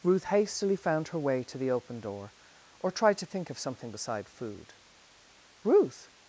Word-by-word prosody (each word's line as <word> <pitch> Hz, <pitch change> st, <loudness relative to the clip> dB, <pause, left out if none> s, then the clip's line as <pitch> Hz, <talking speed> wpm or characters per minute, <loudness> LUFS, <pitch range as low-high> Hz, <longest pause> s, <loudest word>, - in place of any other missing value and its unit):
Ruth 185 Hz, +1 st, +4 dB
hastily 200 Hz, 0 st, +2 dB
found 160 Hz, -4 st, 0 dB
her 170 Hz, -, -3 dB
way 135 Hz, -4 st, +1 dB
to 130 Hz, -, -11 dB
the 130 Hz, 0 st, -1 dB
open 120 Hz, -1 st, -3 dB
door, 100 Hz, -2 st, -10 dB, 0.5 s
or 185 Hz, -, -1 dB
tried 210 Hz, 0 st, +5 dB
to 185 Hz, -, -5 dB
think 175 Hz, -3 st, -7 dB
of 140 Hz, -, -9 dB
something 125 Hz, -4 st, -7 dB
beside 105 Hz, -2 st, -6 dB
food. 105 Hz, -5 st, -12 dB, 0.9 s
"Ruth!" 400 Hz, 0 st, +5 dB
150 Hz, 170 wpm, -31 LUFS, 120-190 Hz, 0.9 s, tried